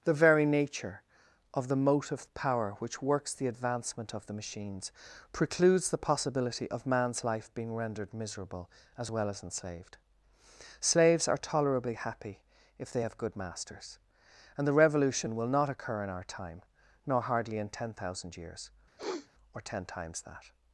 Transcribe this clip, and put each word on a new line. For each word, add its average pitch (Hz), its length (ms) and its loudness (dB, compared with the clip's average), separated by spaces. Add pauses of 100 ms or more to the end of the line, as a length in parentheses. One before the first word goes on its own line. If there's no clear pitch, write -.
"The 165 100 4
very 151 340 8
nature 143 560 0 (500)
of 131 140 0
the 135 80 2
motive 139 580 2
power 120 460 0
which - 240 -6
works 143 320 0
the 139 100 -2
advancement 120 720 -4
of 104 100 -6
the - 80 -8
machines 104 580 -8 (400)
precludes 180 600 4
the 156 120 -2
possibility 131 680 0
of 120 160 -6
man's 123 360 2
life 110 300 -4
being 113 220 -6
rendered 107 360 -6
miserable 98 560 -8 (300)
as 117 140 -6
well 110 180 0
as 101 160 -8
enslaved. 87 540 -12 (800)
Slaves 165 480 6
are 127 100 2
tolerably 131 560 0
happy - 520 -10 (340)
if 131 140 -12
they 123 80 -2
have 117 180 -4
good 107 180 -4
masters, - 600 -12 (580)
and 143 120 0
the 143 120 4
revolution 143 560 4
will 117 120 -2
not 143 200 2
occur 113 360 -6
in 98 60 -4
our 90 140 -8
time, 87 380 -12 (420)
nor 127 180 0
hardly 113 360 -2
in 104 120 -4
ten 117 220 -8
thousand 92 460 -8
years, 85 320 -14 (840)
or 110 80 -10
ten 95 240 -8
times 85 340 -10
that. - 300 -18 (220)